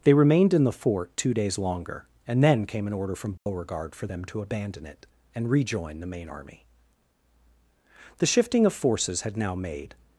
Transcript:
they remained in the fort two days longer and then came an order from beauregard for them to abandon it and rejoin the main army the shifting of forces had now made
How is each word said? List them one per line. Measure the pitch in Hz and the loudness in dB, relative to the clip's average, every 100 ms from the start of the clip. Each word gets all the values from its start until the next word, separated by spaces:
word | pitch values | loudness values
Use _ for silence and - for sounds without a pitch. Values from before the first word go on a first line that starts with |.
they | 147 | 6
remained | 143 147 160 196 | 6 6 6 6
in | 175 | 4
the | 127 | 2
fort | - 131 98 87 | 2 -2 -2 -4
two | - 131 | -4 -2
days | 110 101 95 | -2 -2 -2
longer | 95 90 87 - _ _ - | -4 -4 -8 -12 _ _ -2
and | 123 | 4
then | 147 127 101 | 6 4 0
came | 110 104 | -6 -4
an | |
order | 101 98 | -4 -4
from | 90 107 | -6 -8
beauregard | 95 101 92 82 82 80 | -6 -6 -6 -6 -8 -8
for | - | -10
them | 104 90 | -8 -8
to | 92 107 | -8 -8
abandon | 101 110 101 90 | -6 -6 -6 -10
it | 76 - - _ _ | -14 -18 -20 _ _
and | 117 117 | -8 0
rejoin | 143 123 107 80 78 | 2 2 -4 -6 -10
the | 90 | -10
main | 87 82 | -10 -12
army | 76 - - _ _ _ _ _ _ _ _ _ _ _ _ _ - - _ | -14 -16 -20 _ _ _ _ _ _ _ _ _ _ _ _ _ -20 -20 _
the | - | 2
shifting | - 240 240 208 | 2 2 4 4
of | |
forces | - 139 107 - 90 | 4 0 0 -2 -4
had | 113 104 | -6 -4
now | 104 | -4
made | 92 90 73 76 - _ | -4 -6 -8 -12 -20 _